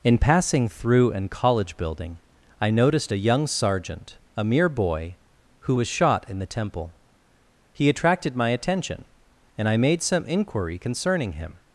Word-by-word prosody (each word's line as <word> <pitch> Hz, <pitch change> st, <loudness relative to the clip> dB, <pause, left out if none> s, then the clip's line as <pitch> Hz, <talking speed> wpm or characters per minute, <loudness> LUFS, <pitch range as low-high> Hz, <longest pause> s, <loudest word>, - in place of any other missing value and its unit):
In 120 Hz, 0 st, +6 dB
passing 155 Hz, -3 st, +3 dB
through 120 Hz, +6 st, +3 dB
an 95 Hz, -2 st, -5 dB
college 105 Hz, -7 st, 0 dB
building 85 Hz, 0 st, -8 dB, 0.4 s
I 105 Hz, 0 st, +1 dB
noticed 125 Hz, +2 st, +3 dB
a 100 Hz, -, 0 dB
young 120 Hz, +8 st, +2 dB
sergeant, 100 Hz, -, -3 dB, 0.2 s
a 105 Hz, -, -3 dB
mere 150 Hz, +11 st, +3 dB
boy, 90 Hz, -, -3 dB, 0.4 s
who 130 Hz, -, -1 dB
was 120 Hz, -4 st, 0 dB
shot -, -, +2 dB
in 95 Hz, -, -9 dB
the 95 Hz, -, -6 dB
temple. 95 Hz, -5 st, -7 dB, 0.8 s
He 145 Hz, -, +1 dB
attracted 165 Hz, -1 st, +1 dB
my 120 Hz, -1 st, +1 dB
attention, 180 Hz, +7 st, -3 dB, 0.5 s
and 110 Hz, 0 st, -1 dB
I 110 Hz, -, +2 dB
made 155 Hz, +8 st, +2 dB
some 180 Hz, -4 st, +1 dB
inquiry 110 Hz, -, -3 dB
concerning 125 Hz, -, -2 dB
him. 80 Hz, 0 st, -13 dB
115 Hz, 160 wpm, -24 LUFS, 95-145 Hz, 0.8 s, In